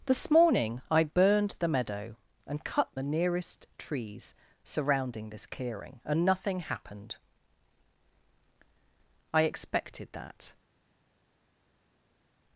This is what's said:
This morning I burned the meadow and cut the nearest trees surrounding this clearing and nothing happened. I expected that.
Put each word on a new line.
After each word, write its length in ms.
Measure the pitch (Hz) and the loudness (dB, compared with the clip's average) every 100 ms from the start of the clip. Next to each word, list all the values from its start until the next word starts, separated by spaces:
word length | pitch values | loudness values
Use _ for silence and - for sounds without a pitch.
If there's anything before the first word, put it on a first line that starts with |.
| - | 2
This 240 | 262 - | 4 6
morning 500 | 311 339 196 110 120 - | 6 6 4 0 -6 0
I 140 | 160 | 2
burned 540 | 156 - 190 208 208 - | 2 4 4 4 0 -2
the 80 | 170 | 0
meadow 480 | 139 120 104 104 107 _ _ - | 0 0 -6 -8 -14 _ _ -8
and 160 | 147 | -8
cut 320 | - - - | -2 -2 -2
the 80 | - | -4
nearest 640 | 139 156 175 175 175 - - - | -4 0 0 0 0 0 -4 -16
trees 560 | - 143 110 104 - - _ _ | -6 -6 -6 -4 -6 -6 _ _
surrounding 680 | - - 139 139 131 113 107 | -2 0 2 0 -2 -6 -8
this 160 | 104 | -4
clearing 540 | - - 123 104 80 - | -4 -4 -6 -6 -10 -14
and 200 | - 151 | -2 0
nothing 360 | 180 185 208 185 | 2 0 -2 -6
happened. 560 | - 117 - 104 110 - _ _ _ _ _ _ _ _ _ _ _ _ _ _ _ _ _ _ _ _ _ | -6 -8 -8 -14 -14 -18 _ _ _ _ _ _ _ _ _ _ _ _ _ _ _ _ _ _ _ _ _
I 100 | 208 | 0
expected 640 | 202 - - - - - 104 | 2 0 0 -2 -4 -14 -12
that. 400 | - 62 - - - _ _ _ _ _ _ _ _ _ _ _ _ _ _ _ _ _ _ _ | -12 -14 -10 -10 -12 _ _ _ _ _ _ _ _ _ _ _ _ _ _ _ _ _ _ _